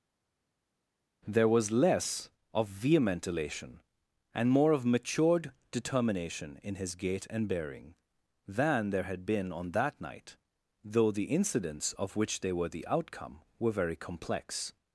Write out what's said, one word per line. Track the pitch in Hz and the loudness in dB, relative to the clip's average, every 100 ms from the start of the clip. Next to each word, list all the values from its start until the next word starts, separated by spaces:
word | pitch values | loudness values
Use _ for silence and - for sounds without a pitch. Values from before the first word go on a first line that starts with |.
| _ _ _ _ _ _ _ _ _ _ _ _ - | _ _ _ _ _ _ _ _ _ _ _ _ 0
There | 107 113 | 4 6
was | 117 107 | 6 4
less | 113 180 107 - - - _ _ | 4 4 2 0 -8 -10 _ _
of | 107 107 | -2 -2
vehement | 98 127 165 110 87 95 | -2 4 4 4 0 -2
elation | 85 73 - 67 62 _ _ _ _ _ | -4 -4 -8 -12 -18 _ _ _ _ _
and | - 120 | 0 4
more | 135 151 | 6 6
of | 147 120 | 4 4
matured | 120 - - 160 170 160 _ _ | 2 0 2 4 4 0 _ _
determination | 123 - 131 117 92 85 - 78 71 | -6 -2 0 0 0 -4 -8 -12 -10
in | - | -8
his | 98 92 | -6 -6
gait | 87 92 95 - | -4 -4 -4 -4
and | 113 104 | -4 -2
bearing | 90 76 65 73 - _ _ _ _ - | -2 -4 -10 -16 -20 _ _ _ _ -8
than | 101 151 131 104 | -2 0 2 0
there | 98 | -2
had | 90 92 | -2 -6
been | 92 107 92 | -2 0 -2
on | 80 87 | -6 -2
that | 95 139 _ | 0 0 _
night, | 76 58 - - _ _ _ _ | -12 -12 -18 -20 _ _ _ _
though | 107 113 110 | 0 4 4
the | 104 98 | 2 0
incidents | 151 202 123 85 76 - | 0 0 -2 -4 -6 -8
of | - 95 104 | -4 -4 -2
which | 107 - | -2 -2
they | 95 | -2
were | 87 85 | -2 -4
the | 82 - | -6 -4
outcome | 151 165 - 64 71 _ _ | -4 -4 -12 -14 -14 _ _
were | 113 | -2
very | 104 87 80 | 0 -2 -2
complex. | - 85 - 95 - - - _ _ | -8 -10 -6 -6 -6 -10 -10 _ _